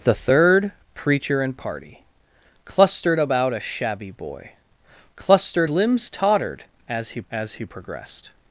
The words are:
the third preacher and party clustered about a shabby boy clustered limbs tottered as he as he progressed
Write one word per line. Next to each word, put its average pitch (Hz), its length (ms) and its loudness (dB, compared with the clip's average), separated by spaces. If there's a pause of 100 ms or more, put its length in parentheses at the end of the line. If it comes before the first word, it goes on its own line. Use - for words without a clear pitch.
the 110 120 4
third 180 560 4 (240)
preacher 143 460 0
and 131 140 -4
party 76 440 -12 (640)
clustered 175 540 2
about 131 340 0
a 110 60 -6
shabby 107 500 -6
boy 76 400 -12 (680)
clustered 180 540 2
limbs 226 400 0
tottered 165 540 0 (260)
as 117 200 -4
he 117 120 -8 (100)
as 110 200 -6
he 110 120 -10
progressed - 640 -14 (220)